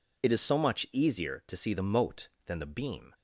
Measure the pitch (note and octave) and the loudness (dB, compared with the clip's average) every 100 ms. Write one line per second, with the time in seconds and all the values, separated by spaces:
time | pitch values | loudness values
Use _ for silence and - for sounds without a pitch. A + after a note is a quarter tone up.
0 | _ _ B2 A2+ - D3+ D3+ G#2+ - C3 | _ _ 2 2 4 4 4 2 -4 2
1 | D#3 G2+ D2+ C2 - F2+ A2 F#2 G2 A2 | 2 2 -4 -6 -6 -2 -2 0 2 2
2 | A#2+ - - _ - E2+ D2+ D2+ C#3 E2 | 0 -4 -14 _ -8 -6 -6 -6 -8 -8
3 | B1 _ | -14 _